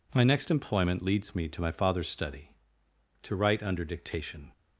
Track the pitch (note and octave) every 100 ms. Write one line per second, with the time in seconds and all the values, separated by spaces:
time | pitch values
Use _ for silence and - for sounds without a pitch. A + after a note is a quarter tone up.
0 | _ B2+ B2 C#3+ - D3+ - G2+ F2+ F2+
1 | F#2 G2+ - F2+ D#2+ - E2 - F#2 F2+
2 | E2 - D2+ C#2+ D2 _ _ _ _ _
3 | _ _ - F#2+ G#2 G#2+ G2+ F2 E2 E2+
4 | - E2+ - D#2 C#2+ _ _